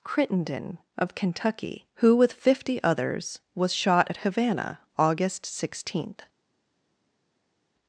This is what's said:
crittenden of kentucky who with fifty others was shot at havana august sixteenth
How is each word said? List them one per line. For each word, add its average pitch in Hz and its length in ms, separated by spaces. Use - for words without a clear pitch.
crittenden 170 760
of 180 160
kentucky - 720
who 233 200
with 240 180
fifty 262 500
others 147 560
was 180 200
shot 180 340
at 175 100
havana 214 640
august 160 480
sixteenth - 760